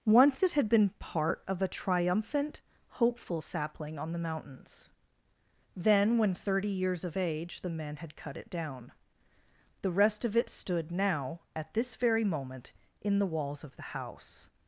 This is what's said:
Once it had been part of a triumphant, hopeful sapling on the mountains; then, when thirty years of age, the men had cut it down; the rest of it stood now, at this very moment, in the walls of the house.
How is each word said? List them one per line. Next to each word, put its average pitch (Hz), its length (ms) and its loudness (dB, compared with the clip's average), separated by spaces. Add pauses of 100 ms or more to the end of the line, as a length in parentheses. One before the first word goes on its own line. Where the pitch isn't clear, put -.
Once 247 360 8
it 370 120 2
had 247 140 2
been 214 300 6
part - 500 -2
of 185 140 -2
a 190 60 2
triumphant, 196 920 0 (340)
hopeful 233 460 0
sapling 151 640 -6
on 160 140 -4
the 170 60 -4
mountains; 160 720 -8 (840)
then, 208 440 4
when 208 140 4
thirty 190 360 0
years 185 340 0
of 165 140 -4
age, 170 460 -4
the 180 80 -2
men 151 260 -4
had 156 180 -10
cut - 220 -10
it - 120 -10
down; 135 440 -6 (920)
the 190 80 2
rest 202 340 2
of 208 120 0
it 247 120 2
stood 170 440 -2
now, 170 480 -2 (160)
at 156 180 -8
this 240 220 0
very 233 260 2
moment, 135 500 -4 (280)
in 202 180 2
the 202 80 4
walls 147 380 -2
of 131 100 -12
the - 160 -10
house. - 600 -8 (160)